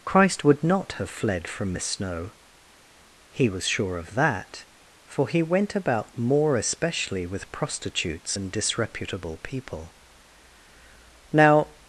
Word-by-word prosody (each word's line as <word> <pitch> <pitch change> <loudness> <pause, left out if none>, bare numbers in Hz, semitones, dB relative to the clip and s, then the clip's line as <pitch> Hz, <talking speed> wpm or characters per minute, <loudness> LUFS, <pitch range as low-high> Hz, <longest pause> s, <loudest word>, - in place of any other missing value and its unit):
Christ 190 -1 +5
would 145 0 +6
not 185 +3 +1
have - - -6
fled 90 -7 -3
from 95 -3 -5
Miss 90 - -5
Snow; 90 -3 -4 1.0
he 130 -4 +2
was 95 -2 -4
sure 95 -5 0
of 85 0 -12
that, - - 0 0.4
for 140 - -1
He 170 -1 +2
went 185 +6 +1
about 130 - -2
more 140 +4 +3
especially 125 - -1
with 95 +1 -9
prostitutes 100 - -3
and 95 -2 -6
disreputable 85 -3 -3
people. 80 - -10 1.4
Now 150 0 +8
120 Hz, 125 wpm, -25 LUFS, 90-155 Hz, 1.4 s, Now